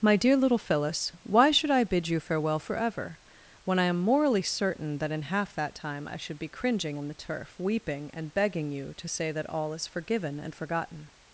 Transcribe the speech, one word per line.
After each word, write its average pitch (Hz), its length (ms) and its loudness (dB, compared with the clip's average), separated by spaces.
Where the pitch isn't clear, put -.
My 214 120 8
dear 247 200 6
little 254 220 4
Phyllis, 151 540 0
why 240 300 6
should 294 180 2
I 262 140 4
bid 175 240 0
you 165 120 0
farewell 156 380 0
forever, 165 640 -4
when 185 120 2
I 185 60 4
am 175 160 2
morally 247 420 4
certain 156 560 -2
that 151 140 -2
in 156 100 -2
half 190 320 -4
that 151 220 -4
time 147 320 -8
I 170 100 -8
should 156 220 -10
be 160 80 -6
cringing 180 500 -2
in 147 100 -6
the 147 60 -8
turf, - 460 -10
weeping 175 520 -2
and 160 220 -8
begging 170 380 0
you 143 260 -8
to - 100 -12
say 165 240 -4
that 156 200 -6
all 156 240 -4
is 160 120 -6
forgiven 165 540 -4
and 151 160 -10
forgotten?" 156 540 -6